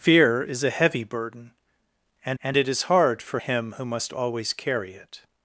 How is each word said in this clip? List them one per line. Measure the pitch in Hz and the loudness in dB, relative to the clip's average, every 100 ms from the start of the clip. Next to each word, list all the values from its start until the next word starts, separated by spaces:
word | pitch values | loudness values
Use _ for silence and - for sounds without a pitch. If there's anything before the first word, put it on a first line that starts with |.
Fear | - 165 131 120 | 6 6 6 4
is | 151 127 | -4 -2
a | 135 | -2
heavy | - 131 131 | 2 0 0
burden, | 110 117 117 117 120 _ _ _ _ _ _ _ | -6 -8 -8 -10 -20 _ _ _ _ _ _ _
and | - 131 | -8 -6
and | 135 139 | 0 0
it | 131 | 0
is | 131 - | -2 2
hard | 180 147 113 | 4 4 0
for | - 131 | -4 -6
him | - 123 113 104 | -2 -2 -2 -8
who | |
must | 127 117 - | -6 -6 -6
always | 127 123 117 110 | -4 -4 -4 -6
carry | - - 123 95 | -6 -4 -4 -4
it. | 95 - - _ _ | -14 -20 -20 _ _